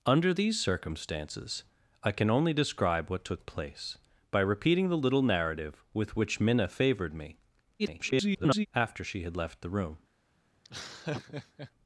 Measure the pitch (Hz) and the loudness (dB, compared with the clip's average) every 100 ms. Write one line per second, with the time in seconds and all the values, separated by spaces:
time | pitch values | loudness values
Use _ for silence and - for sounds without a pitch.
0 | - 143 180 180 214 214 - 90 - 80 | 6 4 4 2 0 0 0 -2 -2 -6
1 | - 80 76 - 117 - - _ _ _ | -6 -6 -6 -10 -10 -12 -12 _ _ _
2 | 107 - 110 120 165 147 139 - 95 82 | -4 0 2 4 2 2 -2 0 2 2
3 | 76 92 - 90 - - 73 - - - | -2 -6 -4 -8 -6 -10 -10 -10 -14 -14
4 | _ _ _ 101 98 104 160 175 185 170 | _ _ _ 2 2 2 4 4 2 2
5 | 131 135 131 90 82 78 76 - _ 110 | 4 4 4 2 0 -2 -8 -12 _ -2
6 | 104 - 107 - 107 120 92 - 135 110 | -2 0 -2 2 2 4 0 2 2 2
7 | 85 78 73 - _ _ _ _ 214 82 | -4 -6 -12 -16 _ _ _ _ -6 -4
8 | - 131 202 190 156 208 208 127 117 - | -2 0 0 0 2 2 0 0 -2 -4
9 | - 101 87 85 82 - 87 101 85 - | -8 -6 -6 -4 -6 -8 -6 -4 -4 -8
10 | _ _ _ _ _ _ _ 123 - - | _ _ _ _ _ _ _ -16 -14 -10
11 | - 123 - 143 - - 135 _ | -6 -6 -8 -14 -14 -18 -18 _